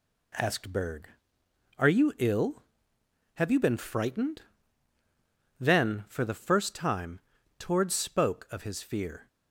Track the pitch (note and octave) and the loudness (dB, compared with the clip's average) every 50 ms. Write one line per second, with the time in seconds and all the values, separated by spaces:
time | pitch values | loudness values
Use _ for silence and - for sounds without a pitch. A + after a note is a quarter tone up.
0 | _ _ _ _ _ _ - - A#2 G#2+ - - - G#2 F#2 G2+ F2+ E2+ D#2+ D2+ | _ _ _ _ _ _ -4 -2 -2 -2 -2 -6 -10 -6 -4 -4 -4 -4 -6 -10
1 | - - - _ _ _ _ _ _ _ _ _ _ _ _ - C3+ C#3+ F3 A#3 | -14 -20 -20 _ _ _ _ _ _ _ _ _ _ _ _ 2 4 4 6 6
2 | D4 D4+ - - B2+ A2+ G#2 G#2+ D#3 C4 D4 - _ _ _ _ _ _ _ _ | 4 2 2 2 2 2 4 2 0 0 -2 -10 _ _ _ _ _ _ _ _
3 | _ _ _ _ _ _ _ - E3 E3 B3+ C#4 A3 D3+ A#2 G#2+ - - - A2+ | _ _ _ _ _ _ _ -4 0 2 2 4 4 2 2 0 -4 -4 -2 -2
4 | A2 B2+ C3 G#3+ B3+ D4+ D#4+ - - _ _ _ _ _ _ _ _ _ _ _ | -2 0 -2 -2 -4 -4 -4 -8 -16 _ _ _ _ _ _ _ _ _ _ _
5 | _ _ _ _ _ _ _ _ _ _ _ _ B2+ C#3+ F3 F3 B2 A2 G#2+ G#2 | _ _ _ _ _ _ _ _ _ _ _ _ 2 4 4 4 4 2 -2 -4
6 | G#2 _ - - B2 A2 G#2+ - - - F3+ G3+ G3+ - - - E3 D#3+ A2 F2+ | -8 _ -4 -4 -2 -2 -4 -8 0 2 2 2 2 -2 -8 -4 -2 -2 -2 -2
7 | F2 E2+ F2 F2+ _ _ _ _ _ _ _ _ - - F3 F3+ G3 F3+ - - | -4 -8 -12 -14 _ _ _ _ _ _ _ _ -4 0 0 0 2 0 -2 -4
8 | - - _ F#3 D#3+ G#2 F2+ - - _ - G2 - G#2+ F#2 - - - - G#2 | -4 -2 _ 2 2 2 0 -4 -10 _ -12 -10 -8 -8 -10 -10 -8 -6 -4 -4
9 | F#2+ E2 D2 - - _ _ _ _ _ | -4 -4 -8 -12 -18 _ _ _ _ _